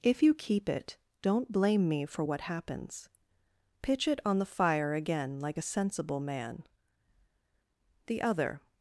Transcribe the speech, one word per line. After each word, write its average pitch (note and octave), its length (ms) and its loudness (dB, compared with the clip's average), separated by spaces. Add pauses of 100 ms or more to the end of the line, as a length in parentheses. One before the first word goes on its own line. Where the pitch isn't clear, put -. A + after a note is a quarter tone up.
If B3 200 4
you D#4 100 8
keep G#3 340 0
it, - 300 -4 (240)
don't A3+ 300 0
blame G3+ 360 4
me D3 180 0
for - 180 -4
what D3 220 -2
happens. - 640 -10 (720)
Pitch C4 260 0
it D4 180 0
on G3 140 2
the G3 60 0
fire D#3 480 0
again D3+ 480 -2
like D3+ 180 -6
a - 140 -8
sensible F#3+ 480 -2
man." C#3 460 -8 (1400)
The A3+ 160 -2
other F3+ 400 0 (200)